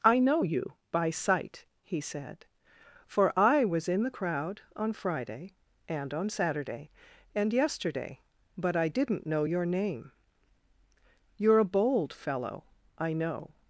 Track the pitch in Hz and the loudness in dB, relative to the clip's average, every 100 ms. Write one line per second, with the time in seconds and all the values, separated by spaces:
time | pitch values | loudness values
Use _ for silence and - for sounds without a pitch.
0 | 220 247 254 320 240 147 - - _ 170 | 6 6 4 4 2 0 -4 -12 _ 0
1 | 165 - - 180 - - _ _ _ 165 | 0 -2 0 0 -2 -14 _ _ _ -6
2 | - 147 127 - - _ _ - - - | -6 -10 -12 -16 -20 _ _ -20 -20 -20
3 | _ - 196 - 214 294 220 165 165 185 | _ 2 2 6 4 4 2 0 0 0
4 | 247 - 180 151 160 208 _ - 214 214 | 0 -2 -4 -2 -4 -8 _ -6 -4 -2
5 | 190 151 120 113 185 _ _ _ - 156 | -4 -2 -4 -8 -12 _ _ _ -8 -6
6 | 139 147 208 - 170 147 127 117 147 _ | -4 -4 -4 -2 -2 -2 -4 -8 -12 _
7 | - - _ 208 214 240 302 - 170 135 | -20 -20 _ -2 0 0 0 -2 -4 -4
8 | - 127 _ _ _ - 180 170 165 247 | -8 -12 _ _ _ -4 -2 0 0 0
9 | 277 196 - 156 151 175 175 180 208 123 | 0 -2 0 0 0 0 0 0 -2 -6
10 | 139 _ _ _ _ _ _ _ _ _ | -12 _ _ _ _ _ _ _ _ _
11 | _ _ _ _ 214 220 196 196 233 262 | _ _ _ _ 4 4 4 2 2 2
12 | 143 - - 135 113 101 _ _ _ _ | -2 -6 -6 -4 -4 -8 _ _ _ _
13 | 165 160 160 131 - _ | -4 -2 -2 -4 -10 _